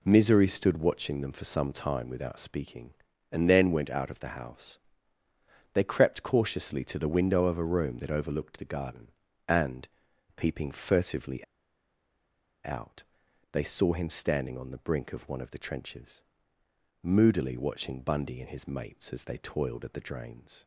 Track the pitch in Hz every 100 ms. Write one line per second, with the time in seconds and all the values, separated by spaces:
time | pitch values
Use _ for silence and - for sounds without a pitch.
0 | 98 107 110 104 95 - 98 76 85 -
1 | - 71 69 - - 80 69 - 73 67
2 | 60 64 67 - - 73 67 - 62 _
3 | _ _ _ 80 85 92 92 78 71 67
4 | 67 - 64 62 58 - - - _ _
5 | _ _ _ _ _ _ _ 98 98 -
6 | 127 - - 123 107 - - 69 64 76
7 | 76 87 92 92 90 85 82 87 73 60
8 | 80 76 76 73 - - 71 73 65 64
9 | 57 _ _ _ - 85 71 64 - _
10 | _ _ _ - 82 - 73 - - 92
11 | - 69 - 64 - _ _ _ _ _
12 | _ _ _ _ _ _ - 65 - -
13 | - _ _ _ _ 73 73 - 90 85
14 | 82 - - 73 65 64 64 65 - 76
15 | 64 65 - 67 64 71 - 65 - 60
16 | 60 - _ _ _ _ _ _ _ _
17 | 85 98 113 92 65 62 67 - - 65
18 | 65 73 67 62 65 69 - 67 55 -
19 | - 64 - 64 - - 67 60 62 -
20 | - 65 58 58 - -